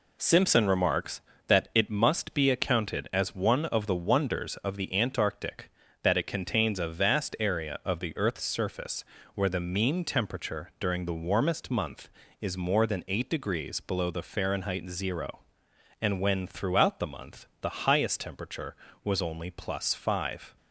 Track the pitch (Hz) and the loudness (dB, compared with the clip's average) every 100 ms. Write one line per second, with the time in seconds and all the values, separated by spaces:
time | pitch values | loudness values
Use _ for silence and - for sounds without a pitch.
0 | _ _ - 170 190 123 101 95 90 76 | _ _ 4 4 6 4 4 4 4 2
1 | - - _ - - 98 - 117 107 104 | -2 -12 _ -20 4 4 6 0 2 4
2 | 117 170 - - 139 127 - 120 101 76 | 4 2 -4 0 2 2 2 2 2 -6
3 | - 95 95 92 98 131 160 110 104 90 | -2 0 0 2 2 2 2 0 0 0
4 | 87 131 139 - - - 98 98 95 95 | 4 2 2 -2 -4 -4 -6 -4 -4 0
5 | 127 - 104 - - - - _ _ _ | 0 2 0 0 -8 -8 -20 _ _ _
6 | 98 90 - 101 92 113 110 95 82 82 | 2 2 0 -4 -2 0 0 0 -4 0
7 | 98 139 - - 107 87 78 73 - 87 | 2 2 -2 -2 -2 -2 -4 -6 -2 -2
8 | 90 - 107 - - - 104 - - - | -2 0 0 0 -6 -2 -2 -4 -10 -10
9 | - - - - 98 90 87 95 117 180 | -12 -20 -14 -2 0 0 -2 0 0 0
10 | 170 131 107 90 - 78 85 _ 92 90 | 0 -2 -2 -6 -6 -8 -10 _ -2 0
11 | 85 82 82 104 151 160 - 117 80 - | -2 -2 2 2 2 -2 -2 -2 -2 -8
12 | - - - _ 101 90 90 101 110 95 | -18 -20 -20 _ -6 -2 2 2 2 0
13 | - 101 127 151 104 82 71 - - 92 | -2 -4 -2 -4 -2 -4 -4 -10 -4 0
14 | 90 87 - - 95 98 95 92 90 90 | 0 -2 -4 -2 0 0 -2 -4 -6 -6
15 | 95 87 73 - _ _ _ _ _ _ | -4 -4 -6 -10 _ _ _ _ _ _
16 | 107 95 98 95 90 - 95 90 147 - | -2 2 2 0 -2 -4 0 4 4 2
17 | 80 67 67 - - _ - - - 147 | -6 -6 -12 -16 -20 _ -6 -2 2 2
18 | 120 - 87 80 85 - 71 - - - | 2 -4 -8 -10 -10 -8 -10 -10 -20 -6
19 | 104 98 87 80 87 - - 76 - - | 0 0 0 -4 -8 -8 -6 -4 -4 -2
20 | - 98 71 - - _ _ | 0 0 -2 -6 -14 _ _